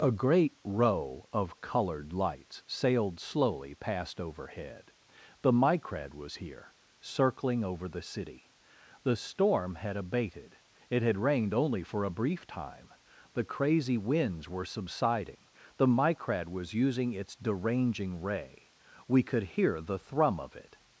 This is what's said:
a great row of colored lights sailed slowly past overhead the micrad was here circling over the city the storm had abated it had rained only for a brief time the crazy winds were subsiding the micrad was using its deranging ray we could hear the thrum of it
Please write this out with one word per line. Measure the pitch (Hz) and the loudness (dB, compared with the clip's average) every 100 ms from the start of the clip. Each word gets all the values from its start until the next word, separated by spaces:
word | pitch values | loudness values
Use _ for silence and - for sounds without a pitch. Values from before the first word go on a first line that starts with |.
a | 139 | 2
great | 104 127 180 151 _ | 2 4 4 4 _
row | 104 101 120 92 67 65 - | -4 4 4 4 -2 -8 -4
of | 110 90 - | -2 -2 -6
colored | - 127 98 76 73 | -2 0 0 -2 -4
lights | 90 92 71 - - | 0 0 -2 -14 -20
sailed | - - 131 123 101 85 | -12 0 2 2 0 -4
slowly | - 151 127 73 69 | -6 0 0 0 -8
past | 71 - 95 87 - | -8 -4 -4 -6 -6
overhead | 85 78 67 - 71 58 - _ _ - - - | -8 -8 -12 -10 -12 -14 -20 _ _ -20 -20 0
the | 135 | 4
micrad | 120 135 175 - 85 69 | 6 6 2 -2 -8 -8
was | 73 73 - | -10 -12 -10
here | 85 64 - _ _ _ | -10 -12 -18 _ _ _
circling | - - 131 - 131 120 | -8 2 2 2 -2 0
over | 98 87 90 | -2 -4 -6
the | 85 | -8
city | - 113 85 64 _ _ _ - - - | -8 -8 -10 -12 _ _ _ -20 -20 -6
the | 135 | -2
storm | 117 - - 202 139 90 | -2 -4 0 2 2 0
had | 85 104 | -4 -4
abated | 98 90 123 110 80 - - _ _ - | -4 -2 -2 -2 -6 -20 -20 _ _ -2
it | 123 | 2
had | 117 98 | 2 2
rained | 123 143 107 | 2 2 2
only | 107 151 107 | 2 2 0
for | 80 107 | -2 -2
a | 101 87 | -2 0
brief | 123 180 - | -2 -2 -8
time | - 71 71 - - _ - - | -10 -10 -12 -20 -20 _ -20 -8
the | - | -6
crazy | 113 - 143 160 127 120 | -4 -2 2 2 2 0
winds | 101 156 127 85 78 | 2 0 0 -2 -6
were | 92 | -6
subsiding | 92 - 92 - 120 117 90 - _ _ - - | -6 -6 -8 -2 0 0 -4 -14 _ _ -20 2
the | 131 | 4
micrad | 123 151 170 - 98 85 | 6 4 0 -2 -2 -2
was | 90 90 | -6 -4
using | 110 135 123 123 | 0 2 2 -2
its | 98 101 | -4 -8
deranging | - 113 98 107 123 127 107 95 87 | -4 -2 0 0 2 2 0 -4 -4
ray | 92 98 65 - _ _ - - - | -2 -4 -6 -18 _ _ -20 -20 2
we | 131 | 4
could | - 120 98 | 4 -2 -2
hear | - 175 82 | 0 2 0
the | 82 95 | -4 -6
thrum | - 135 151 87 | -4 2 2 2
of | 67 | -6
it | - - - _ _ | -14 -20 -20 _ _